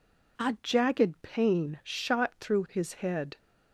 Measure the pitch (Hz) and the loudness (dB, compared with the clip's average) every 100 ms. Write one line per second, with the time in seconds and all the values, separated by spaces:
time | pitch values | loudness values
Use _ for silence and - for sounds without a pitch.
0 | _ _ _ - 240 220 - 240 247 269 | _ _ _ -4 -2 -2 0 2 2 4
1 | 208 151 - - 226 175 151 151 - - | 2 2 -8 0 2 4 0 -6 -10 -8
2 | - 240 247 _ - 202 185 202 170 - | -2 0 0 _ -2 -2 0 -4 -6 -6
3 | 185 175 143 - _ _ _ | -4 -4 -6 -12 _ _ _